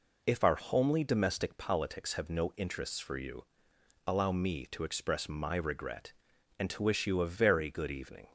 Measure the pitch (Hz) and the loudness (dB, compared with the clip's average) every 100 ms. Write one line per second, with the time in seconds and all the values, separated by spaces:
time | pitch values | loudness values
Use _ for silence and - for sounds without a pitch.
0 | _ _ - 123 95 80 - 127 135 160 | _ _ -2 6 6 4 2 2 4 2
1 | 147 110 95 - - - - 90 71 - | 2 2 2 0 -4 -4 -2 0 0 -6
2 | - - 87 82 82 - 92 - - - | -6 -6 -4 -2 -2 -2 -6 -4 -6 -8
3 | - 67 65 62 - _ _ _ _ _ | -6 -6 -6 -10 -16 _ _ _ _ _
4 | - 95 98 92 92 78 67 - 80 - | 0 2 2 2 0 -2 -6 -6 -6 -4
5 | - 78 - 76 76 87 78 73 64 60 | -2 -2 -2 -4 -2 -2 -2 -4 -6 -10
6 | - _ _ _ _ - 98 - 104 104 | -14 _ _ _ _ -6 -6 0 0 2
7 | 107 92 85 92 110 85 76 73 73 69 | 0 0 0 4 6 6 0 -4 -4 -4
8 | 65 50 - | -10 -16 -18